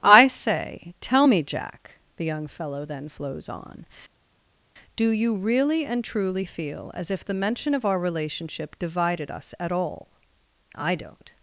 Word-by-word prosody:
"I 215 +5 +13
say! 215 -8 0
Tell 270 +3 +5
me, 210 - +6
Jack," 145 - -8 0.2
the 165 - -4
young 155 -1 -3
fellow 145 -1 -7
then 150 0 -9
flows 145 -3 -8
on: - - -12 1.1
"do 225 0 +3
you 225 0 +1
really 270 +10 +2
and 240 -3 -2
truly 190 -3 -2
feel 165 -5 -7
as 180 +2 -6
if 190 - -4
the 200 - -3
mention 220 +9 -1
of 270 -4 0
our 195 -3 +2
relationship 160 -2 -4
divided 175 -3 -1
us - - -7
at 175 0 -3
all? 180 0 -3 0.7
I - - -1
don't." - - -15
180 Hz, 160 wpm, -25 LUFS, 160-225 Hz, 1.1 s, I